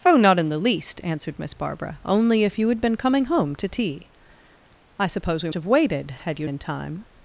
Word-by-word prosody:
"Oh, 355 -3 +9
not 195 -6 +7
in 160 -2 +1
the 150 - -2
least," 235 +10 0
answered 160 -3 -5
Miss - - -5
Barbara. 160 -3 -7
"Only 220 +3 +4
if 205 -1 0
you 220 +1 +2
had 240 -2 0
been 235 -1 +2
coming 260 +3 +2
home 205 - 0
to 200 - -3
tea, 185 - -4 0.9
I 200 - +2
suppose 165 0 -2
we 165 - -3
have 175 -1 -6
waited, 250 - +2
had 160 -4 -5
you 155 - -4
in 140 -2 -5
time." 155 +6 -8
185 Hz, 215 wpm, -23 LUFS, 155-230 Hz, 0.9 s, Oh